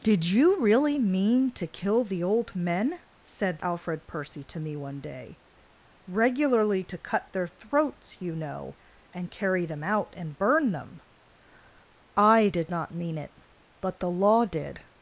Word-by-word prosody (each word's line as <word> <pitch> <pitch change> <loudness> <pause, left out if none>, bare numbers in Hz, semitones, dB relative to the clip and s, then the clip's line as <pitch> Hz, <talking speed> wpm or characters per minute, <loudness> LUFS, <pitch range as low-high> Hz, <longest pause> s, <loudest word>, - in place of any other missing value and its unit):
"Did 210 -7 +4
you 290 - +5
really 270 +6 +4
mean 230 +3 +3
to 180 -8 -5
kill 205 +9 0
the 190 -6 -4
old 215 +4 0
men?" 185 - -1 0.2
said 185 -6 -4
Alfred 170 -2 -4
Percy 150 -2 -8
to 165 - -11
me 155 -1 -6
one 140 -1 -9
day; - - -12 0.7
"regularly 225 -2 +3
to 180 - -9
cut 175 - -4
their 185 -2 -1
throats, 280 - -3
you 175 -2 -5
know, 70 - -8 0.3
and 180 -1 -8
carry 185 -3 -1
them 155 -2 -8
out 210 +2 -1
and 155 -5 -9
burn 260 +4 +3
them." 150 -7 -10 1.1
"I 215 +1 +7
did 175 -4 -1
not 170 -1 -4
mean 170 -2 -5
it, 145 - -10 0.5
but 185 -1 -4
the 180 -1 -2
law 205 +6 +5
did." 160 -9 -6
185 Hz, 155 wpm, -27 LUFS, 170-220 Hz, 1.1 s, I